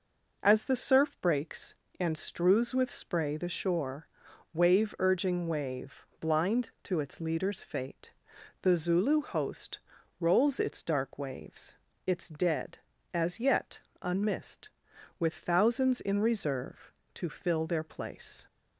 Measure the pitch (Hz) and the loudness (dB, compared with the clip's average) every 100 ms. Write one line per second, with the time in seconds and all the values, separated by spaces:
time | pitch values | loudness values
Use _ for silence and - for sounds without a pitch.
0 | _ _ _ _ - 220 - 262 - 262 | _ _ _ _ 4 4 2 -2 4 4
1 | 294 _ 175 147 165 - - - _ _ | 4 _ 0 0 -2 -12 -14 -18 _ _
2 | 175 156 - - 175 208 240 254 254 - | -2 -2 -6 0 4 4 2 0 -2 -4
3 | - 170 147 151 175 - 190 175 131 139 | -4 -2 -2 -2 -4 -4 0 0 -2 -6
4 | - _ - - _ 160 175 190 214 - | -12 _ -20 -20 _ 2 4 6 2 0
5 | 185 185 185 180 170 156 135 127 - - | 0 2 0 -2 -2 -2 -4 -6 -10 -16
6 | - _ 160 156 180 240 233 _ - 170 | -20 _ 0 0 2 0 -2 _ -4 -2
7 | 143 - 160 165 190 202 - 143 131 - | -2 -6 -4 -2 -2 -4 -6 -6 -6 -12
8 | - _ _ - - _ 185 175 160 170 | -20 _ _ -20 -20 _ 2 2 2 2
9 | 226 302 269 165 139 - - - _ - | 4 0 0 -4 -4 -6 -12 -14 _ -20
10 | _ _ 165 202 285 - 160 - - 147 | _ _ 2 4 4 2 -2 -2 -2 -2
11 | 139 - 139 135 - - - - _ _ | -2 -6 -8 -8 -12 -16 -18 -18 _ _
12 | - 175 - 151 175 143 - - _ _ | -4 -4 -6 -2 0 0 -4 -12 _ _
13 | _ 170 170 - 254 196 - - _ _ | _ -2 -2 0 2 2 -2 -14 _ _
14 | 180 185 208 147 - - - _ _ - | -4 0 0 -2 -6 -16 -18 _ _ -20
15 | - _ 165 - - 175 220 233 262 247 | -20 _ -2 -2 0 4 4 4 2 2
16 | - 202 220 226 151 135 - - - _ | 0 0 2 0 -2 -2 -6 -12 -20 _
17 | _ - 165 - 180 165 160 165 160 - | _ -6 -6 -4 -2 0 0 -2 -4 -8
18 | 113 - - - - _ _ | -8 -8 -14 -14 -16 _ _